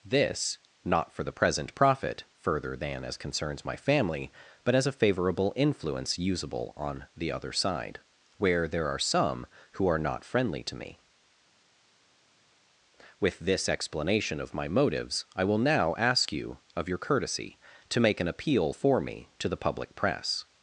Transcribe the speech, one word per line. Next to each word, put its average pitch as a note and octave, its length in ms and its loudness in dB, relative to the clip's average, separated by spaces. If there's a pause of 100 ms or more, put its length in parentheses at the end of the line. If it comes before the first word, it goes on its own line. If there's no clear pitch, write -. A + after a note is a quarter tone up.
This, - 540 0 (260)
not F2 300 0
for E2 100 -8
the D2 80 -4
present D2 460 0
profit, - 480 2 (100)
further C2+ 440 -2
than C2 260 -6
as B1+ 140 -8
concerns C#2+ 480 -6
my B1+ 100 -4
family, E2+ 560 0 (320)
but B2 120 2
as C3 120 2
a C3+ 60 -2
favorable F#2 640 2
influence D#2 600 0
usable D#2 600 -2
on C#2 300 -6 (100)
the E2 140 -4
Other C2 200 -6
Side, B1+ 480 -4 (380)
where F2 300 4
there D#2+ 200 0
are C#2 120 -2
some C2 460 0 (280)
who F#2+ 140 2
are D#2+ 120 4
not C2+ 240 -2
friendly G2 400 -2
to - 120 -10
me. - 240 -12 (2250)
With F#2+ 220 0
this F2 280 0
explanation E2 720 0
of C2 140 -8
my D2 140 -4
motives, D#2+ 560 0 (100)
I F#2 100 0
will G#2 140 2
now A#2 380 2
ask B2 340 2
you B1 280 -6 (180)
of E2+ 120 -4
your F2+ 100 -2
courtesy - 600 -2 (300)
to - 120 2
make G#2+ 200 4
an F2 80 2
appeal E2+ 440 2
for B2+ 300 2
me A#1+ 380 -10
to - 100 -2
the F2 80 0
public B1+ 380 -4
press. - 500 -2 (180)